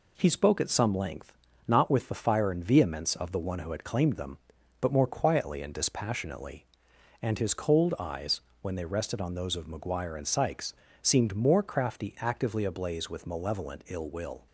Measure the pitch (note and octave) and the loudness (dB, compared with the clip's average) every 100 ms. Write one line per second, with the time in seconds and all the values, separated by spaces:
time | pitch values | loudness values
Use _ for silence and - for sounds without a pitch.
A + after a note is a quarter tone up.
0 | _ - F3+ - G3+ G3+ C#3 - A2+ F#2+ | _ 2 2 6 4 4 0 4 4 2
1 | F#2+ D2+ - _ _ _ - A#2+ - C3+ | -2 -8 -16 _ _ _ 4 4 6 2
2 | - - - A2 G2+ F2+ F2 C#3 G2+ D#2 | 0 -2 2 2 2 -2 4 6 6 0
3 | D#2+ - E2+ F2+ F2 F2+ D#2+ D#2 - A#2 | -4 -4 -4 -2 -2 -4 -4 -8 -2 2
4 | D#3 F2+ C#2 C#2 _ _ _ _ - C3+ | 2 0 -8 -10 _ _ _ _ 2 4
5 | B2+ - D#3 D#3+ D2 D2 D2 D2 - - | 2 2 2 2 0 -6 -6 -4 -4 -4
6 | G#2 B2 D#2+ C2+ C#2 D2 _ _ _ _ | -6 -6 -6 -8 -10 -12 _ _ _ _
7 | _ _ A#2 G#2+ A2 - - D3+ E3+ - | _ _ -2 0 0 0 4 4 4 -2
8 | E2 C#2 D2 - _ _ G2 F#2 E2+ G2+ | -6 -6 -4 -6 _ _ -6 -4 -2 -2
9 | G#2+ G#2 F2 F2+ F2+ F2 D#2 D#2+ F2+ F2+ | -2 -4 -4 -4 -4 -6 -8 -10 -4 -4
10 | F2 D#2 D2+ - A#2+ C2+ - - _ _ | -4 -6 -4 0 0 -2 -12 -14 _ _
11 | - C3+ A2+ G2 B2+ F#3 G3+ - B2 - | 2 4 2 2 4 4 2 -2 -2 -4
12 | G2+ - A#2 B2 B2 G#2+ G2+ F2+ F2+ E2 | -10 -4 -4 -2 -2 -2 -2 -2 -4 -4
13 | D#2+ E2+ - E2+ F#2 G#2 D2+ C#2 - F2+ | -6 -8 -6 -4 -2 -4 -6 -10 -8 -8
14 | D2+ E2 E2 B1+ _ | -6 -6 -8 -10 _